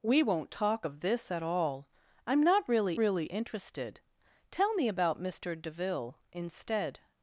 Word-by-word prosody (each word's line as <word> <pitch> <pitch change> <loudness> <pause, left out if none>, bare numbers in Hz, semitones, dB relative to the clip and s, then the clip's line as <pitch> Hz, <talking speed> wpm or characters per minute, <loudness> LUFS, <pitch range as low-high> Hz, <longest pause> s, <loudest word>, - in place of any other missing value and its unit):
We 260 +8 +6
won't 175 - 0
talk 210 -3 0
of 145 -1 -6
this 230 +6 0
at 170 -2 -2
all. 155 -5 -1 0.4
I'm 270 +4 +4
not 365 +1 +5
really 210 -7 +3
really 195 -7 +3
interested. 210 +3 -6 0.5
Tell 405 +3 +2
me 340 - +2
about 180 -7 +1
Mister 180 -1 -4
Deville 160 -5 -4
instead." 175 +5 -4
185 Hz, 150 wpm, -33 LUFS, 165-230 Hz, 0.5 s, We